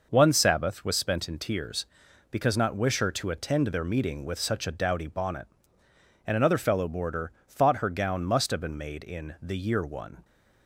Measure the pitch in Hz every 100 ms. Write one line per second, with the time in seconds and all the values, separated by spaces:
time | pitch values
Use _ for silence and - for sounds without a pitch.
0 | _ 120 156 143 95 78 85 - - -
1 | - 87 - 80 - 101 71 - - _
2 | - - _ 110 123 107 110 98 127 -
3 | 98 - 98 82 - 147 123 87 85 120
4 | 98 73 71 85 - 110 - 80 92 87
5 | 80 92 92 78 - _ _ _ _ _
6 | _ _ - 110 147 180 - 98 87 87
7 | 85 82 82 _ _ - 139 131 107 87
8 | 98 92 87 123 - 87 80 76 76 76
9 | - 85 78 78 87 95 101 113 76 69
10 | 52 - - _ _ _